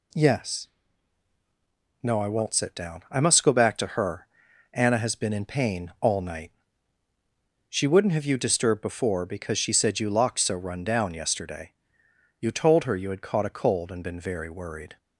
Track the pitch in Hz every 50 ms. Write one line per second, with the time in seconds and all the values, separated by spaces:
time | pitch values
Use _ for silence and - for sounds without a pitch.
0 | _ _ - 160 151 143 113 - - - - - - _ _ _ _ _ _ _
1 | _ _ _ _ _ _ _ _ _ _ _ _ _ _ _ _ _ _ _ _
2 | - 120 117 104 101 101 107 113 110 - - - 104 87 _ - 87 85 82 82
3 | - _ - 135 147 170 165 - - 151 123 123 117 113 - - 104 92 - -
4 | 104 90 80 - - _ _ _ _ _ _ _ _ _ - 127 123 123 123 110
5 | 113 117 - _ 117 107 107 104 104 - - 143 131 110 92 90 90 87 - _
6 | - 117 101 98 92 90 82 80 80 - _ _ _ _ _ _ _ _ _ _
7 | _ _ _ _ _ _ _ _ _ _ _ _ _ _ - - 151 139 151 196
8 | 214 202 160 156 143 143 139 127 - 117 - - - 117 107 101 - 107 - -
9 | 139 113 98 90 90 90 104 98 - - 113 - - - 107 - - 110 98 -
10 | 110 104 101 110 123 123 - - - - 98 90 92 92 90 90 87 110 113 117
11 | 107 92 82 82 78 - - - 90 78 78 78 85 - _ _ _ _ _ _
12 | _ _ _ _ _ _ _ _ - 113 - - - 160 160 165 139 131 104 92
13 | 95 95 98 95 - - - 107 101 104 _ - - 127 98 87 85 92 95 90
14 | 85 90 87 87 85 95 90 82 80 82 82 90 90 85 78 76 78 - - _
15 | _ _ _